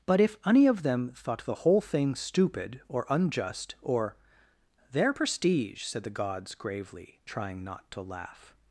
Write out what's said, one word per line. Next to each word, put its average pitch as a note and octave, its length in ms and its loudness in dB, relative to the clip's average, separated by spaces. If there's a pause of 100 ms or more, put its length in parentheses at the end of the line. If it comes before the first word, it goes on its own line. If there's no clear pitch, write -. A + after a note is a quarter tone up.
"But F#3 160 4
if G#3+ 240 2
any C4 220 8
of G#3+ 160 2
them B2 320 0
thought - 300 -6
the A2 100 -2
whole G3 260 4
thing C#3 340 0
stupid B2+ 720 0
or B2+ 220 -4
unjust C3+ 720 -2
or" A2+ 340 -2 (760)
"Their G3 220 2
prestige," E3+ 720 -2
said A2 200 -8
the G#2+ 80 -8
gods G2 440 -6
gravely, G2 720 -10
trying F#2+ 380 -8
not - 300 -14
to - 80 -10
laugh. F#2 540 -14 (160)